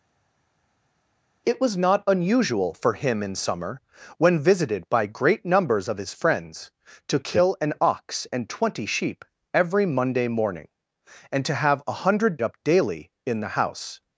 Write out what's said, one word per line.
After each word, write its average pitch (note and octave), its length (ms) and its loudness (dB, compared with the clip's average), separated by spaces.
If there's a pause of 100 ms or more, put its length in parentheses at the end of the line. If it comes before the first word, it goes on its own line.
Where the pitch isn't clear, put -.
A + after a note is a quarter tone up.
(1500)
It A#3+ 140 0
was A3+ 160 0
not F#3 300 2
unusual F3 680 0
for A#2 200 0
him A2+ 280 -2
in G2 140 -6
summer, F#2 440 -6 (380)
when E3+ 220 4
visited C#3 500 2
by A#2 160 2
great B2+ 400 0
numbers D3+ 420 2
of G#2+ 120 -4
his G2 120 -8
friends, F2 600 -4 (360)
to D3 120 0
kill F3+ 420 2
an D3+ 180 0
ox - 540 -2
and B2 160 -6
twenty - 380 -4
sheep - 360 -4 (300)
every F3+ 320 2
Monday B2+ 420 0
morning, G#2+ 420 -2 (600)
and C#3 140 -2
to D#3 80 -2
have C#3 340 2
a G#2+ 140 -8
hundred G3 400 0
up A2 240 -4
daily C3+ 460 0 (140)
in A2+ 140 -2
the G2+ 160 -8
house. - 460 -4 (160)